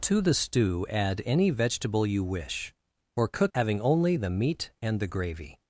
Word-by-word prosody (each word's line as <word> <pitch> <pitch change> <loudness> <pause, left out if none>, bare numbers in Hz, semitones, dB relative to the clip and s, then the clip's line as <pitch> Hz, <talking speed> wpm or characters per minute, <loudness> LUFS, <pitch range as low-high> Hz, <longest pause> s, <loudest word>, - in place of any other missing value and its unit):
To 200 +2 +4
the 180 -6 +4
stew 100 -9 +2
add 100 -3 -1
any 180 +10 +3
vegetable 115 -4 0
you 100 -1 0
wish, 90 -7 -5 0.4
or 115 -1 +2
cook 200 - 0
having 105 -4 +1
only 170 +6 +3
the 100 - -2
meat 120 - -2
and 110 -2 -2
the 105 - -2
gravy. 85 -5 -7
110 Hz, 180 wpm, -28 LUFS, 95-145 Hz, 0.4 s, To